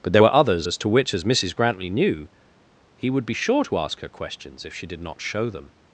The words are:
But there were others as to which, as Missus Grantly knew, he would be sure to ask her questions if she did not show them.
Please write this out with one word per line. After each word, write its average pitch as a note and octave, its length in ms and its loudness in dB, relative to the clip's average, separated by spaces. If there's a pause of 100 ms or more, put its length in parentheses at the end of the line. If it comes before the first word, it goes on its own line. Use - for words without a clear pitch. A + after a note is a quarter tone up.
But F2 100 0
there G#2 100 10
were A2+ 120 8
others G2 360 4
as - 140 -4
to A2 100 -2
which, A#2 260 2
as E2+ 100 -4
Missus G2+ 280 0
Grantly F#2+ 360 0
knew, F2+ 400 -2 (680)
he B2+ 140 -4
would C3 140 -2
be - 100 -4
sure C#4 280 0
to - 160 -2
ask D2+ 220 -6
her D#2+ 80 -10
questions - 560 -12
if E2 100 -12
she - 120 -12
did E2+ 140 -10
not E2 200 -12
show A2+ 280 -4
them. C#2+ 220 -12 (240)